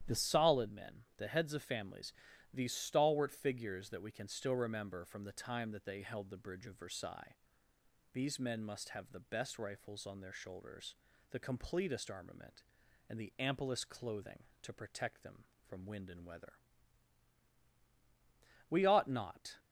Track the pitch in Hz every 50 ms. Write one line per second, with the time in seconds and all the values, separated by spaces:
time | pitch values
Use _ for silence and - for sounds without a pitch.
0 | - - 156 - - - - 156 156 165 147 127 113 104 101 98 - 98 - -
1 | - _ - - 98 107 135 160 170 143 147 143 - - 127 113 101 95 92 92
2 | - - - - - - - - - - - 131 127 120 - - - - - 151
3 | 147 156 151 147 147 135 - - - 143 127 120 117 104 95 92 101 - - 87
4 | 95 107 - - 104 98 - - - 135 131 123 120 113 110 107 104 101 92 87
5 | 87 - - 107 101 101 - - - 127 123 120 117 110 107 101 _ 101 98 101
6 | 98 - 113 107 101 98 98 90 - 101 92 95 117 120 92 - 82 90 - -
7 | - 87 - - - - - _ _ _ _ _ _ _ _ _ _ _ _ _
8 | _ _ - 127 135 143 135 - 127 120 117 110 110 107 104 - - - - 104
9 | 95 - - 90 - _ 110 110 127 - - - 113 101 101 - - - 104 101
10 | - 101 98 98 95 92 95 - - 95 90 95 - - - - - - - _
11 | _ _ - - - _ - 120 - - 127 120 - - - 175 196 175 127 107
12 | - - 101 95 90 - 85 - - - - - - _ _ _ - - - -
13 | _ - 110 113 110 - _ - 131 135 135 - 139 131 123 - - - - -
14 | 123 120 107 104 90 - - - - - - _ - - - - 110 - - -
15 | 123 113 - - - - - - - _ _ _ _ - 101 92 92 101 107 101
16 | 95 92 87 87 85 85 85 85 - - - - _ _ _ _ - _ _ _
17 | _ _ _ _ _ _ _ _ _ _ _ _ _ - _ _ - _ _ _
18 | _ _ - _ _ - _ _ - - - - - _ 156 165 190 196 202 202
19 | - 135 131 120 101 85 - - _ - - - _ _